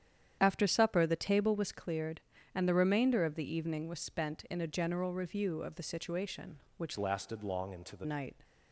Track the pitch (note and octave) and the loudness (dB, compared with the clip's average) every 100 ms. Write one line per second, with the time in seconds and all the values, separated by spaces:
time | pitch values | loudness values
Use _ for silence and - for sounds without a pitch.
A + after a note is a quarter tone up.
0 | _ _ _ _ G3 - G3+ - A3 F3+ | _ _ _ _ 2 4 2 4 4 6
1 | D#3+ E3 - G3+ G#3 G#3 G3+ - - D#3+ | 4 2 2 2 2 0 -2 -6 -4 -4
2 | D#3 D#3+ _ - - F#3 F3+ F3+ F#3 G3+ | -4 -8 _ -20 -10 0 4 6 6 6
3 | B3+ A#3+ D#3+ D3+ D3 E3 D#3+ D#3 D#3+ E3+ | 4 2 0 -2 -4 -2 -2 -4 -4 -8
4 | - - D3+ D#3+ - F3 E3 F3+ E3+ F3 | -6 -2 -2 -4 -6 -4 -2 -2 0 0
5 | F3+ F3+ F3+ G3+ G3+ D#3+ D#3 D#3 D#3+ E3 | -2 -2 -4 -2 -2 -2 -6 -8 -8 -6
6 | - F3 G3 - F3+ D3+ - - E3 - | -4 -4 -4 -8 -12 -16 -20 -8 -6 -2
7 | G2+ G2 - A2 G#2 F#2 F#2+ F2+ F2 F#2+ | 0 0 -4 -6 -2 -2 -4 -8 -12 -8
8 | D3+ D3 C3+ - - _ _ | -6 -4 -8 -12 -20 _ _